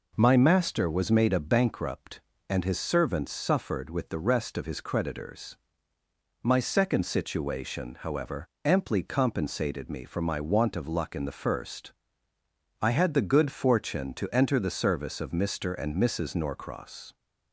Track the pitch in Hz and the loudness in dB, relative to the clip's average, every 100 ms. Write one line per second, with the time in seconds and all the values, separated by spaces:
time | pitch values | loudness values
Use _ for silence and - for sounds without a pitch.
0 | _ - 117 131 139 185 170 - 87 85 | _ 4 6 8 8 6 2 0 0 2
1 | 92 110 113 90 76 120 123 - 73 65 | 4 4 6 2 2 2 2 0 -6 -6
2 | - - _ _ - 95 90 90 - 170 | -14 -20 _ _ -2 0 0 -2 0 2
3 | 151 82 69 - - 143 - 71 69 85 | 2 0 -4 -6 -2 -2 -2 -6 -4 -6
4 | - 82 90 123 - - 78 78 - 120 | -4 -2 2 0 0 -6 -6 -8 -4 -4
5 | 76 62 50 - - - _ _ _ _ | -2 -8 -12 -14 -18 -18 _ _ _ _
6 | _ _ _ _ 117 127 - - 190 131 | _ _ _ _ 2 2 2 0 2 0
7 | 87 - - 87 71 67 67 - 62 65 | 0 -2 -2 -4 -4 -6 -6 -8 -10 -8
8 | 82 71 65 71 - _ 143 190 - 101 | -6 -6 -6 -8 -10 _ 0 0 2 -2
9 | 87 - 131 104 73 - 76 71 64 69 | 0 0 0 0 -4 -2 -4 -4 -8 -10
10 | 64 92 85 76 78 104 117 92 73 82 | -8 -4 -2 -2 0 2 2 -2 -4 -4
11 | 78 78 69 - 123 73 - - - _ | -4 -4 -6 -4 -4 -4 -6 -14 -16 _
12 | _ _ _ _ _ _ _ _ 110 123 | _ _ _ _ _ _ _ _ 0 2
13 | 180 139 92 143 143 - 131 113 - 78 | 2 2 4 4 2 0 2 2 0 -6
14 | 67 - 101 123 135 135 92 - 104 82 | -6 -6 -2 2 2 2 0 0 0 0
15 | 71 - 76 85 98 - 92 - 76 78 | -4 -6 -4 0 0 -2 -6 -4 -4 0
16 | 117 - 76 - 76 67 - 57 - - | 0 0 -4 -2 -2 -6 -10 -12 -14 -18
17 | - _ _ _ _ | -20 _ _ _ _